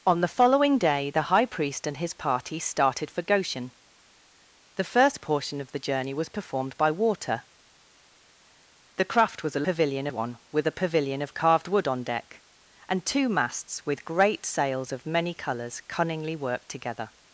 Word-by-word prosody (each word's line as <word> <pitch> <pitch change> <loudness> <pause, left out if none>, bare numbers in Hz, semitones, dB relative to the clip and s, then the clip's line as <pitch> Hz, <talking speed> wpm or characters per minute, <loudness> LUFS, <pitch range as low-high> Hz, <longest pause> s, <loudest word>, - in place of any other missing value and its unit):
On 175 -2 +4
the 175 - 0
following 270 +2 +6
day 145 -6 +2
the 155 +2 0
high 220 +6 +7
priest 150 - -4
and 150 -2 -4
his 170 +2 -4
party 125 +5 -2
started 140 -2 +1
for 175 - -4
Goshen. 170 -10 0 1.0
The 190 - -1
first 255 +8 +4
portion 145 -1 -2
of 135 - -13
the 145 -2 -6
journey 135 -1 -1
was 155 +4 -3
performed 135 - -5
by 155 0 +4
water. 210 +6 0 1.5
The 190 - +2
craft 225 -3 +2
was 155 -2 -3
a 145 +1 -1
pavilion 145 -6 0
one, 115 +1 -5
with 150 +1 0
a 160 - -1
pavilion 150 -6 0
of 145 - -7
carved 165 +1 +4
wood 200 -4 +2
on 130 -1 -2
deck, 120 -2 -6 0.4
and 185 -2 -2
two 275 +4 +2
masts, 120 - -1
with 145 -1 -3
great 195 +5 +3
sails 130 -3 -1
of 130 +1 -8
many 170 +2 0
colors 120 -7 -6
cunningly 160 -1 -2
worked 125 -5 -5
together. - - -8
155 Hz, 170 wpm, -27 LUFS, 135-180 Hz, 1.5 s, high